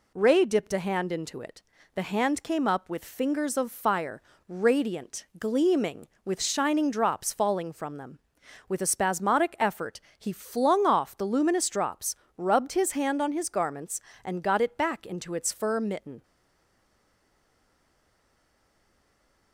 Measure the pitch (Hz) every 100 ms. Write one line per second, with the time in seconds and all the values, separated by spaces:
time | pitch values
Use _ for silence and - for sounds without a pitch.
0 | _ 185 214 339 247 208 - 190 185 190
1 | 180 170 160 131 - - _ _ _ -
2 | - 202 262 285 - 320 247 190 - 170
3 | - - 262 294 294 269 247 - 220 190
4 | 151 113 _ _ - 180 220 269 226 170
5 | 123 - - 180 220 247 349 330 185 -
6 | - _ - 185 - - 285 302 294 214
7 | 214 143 - - 208 190 170 156 151 147
8 | 131 147 _ _ - - _ 190 185 -
9 | 190 180 196 254 339 - 214 - 143 -
10 | _ _ 208 185 - 240 269 381 381 190
11 | 135 - 196 247 302 349 - 202 151 -
12 | - - _ - 185 226 262 359 381 277
13 | 277 285 294 294 349 196 160 139 160 -
14 | - - - 180 190 202 240 - 320 277
15 | - 180 170 170 - - 214 226 220 190
16 | 147 120 _ _ _ _ _ _ _ _
17 | _ _ _ _ _ _ _ _ _ _
18 | _ _ _ _ _ _ _ _ _ _
19 | _ _ _ _ _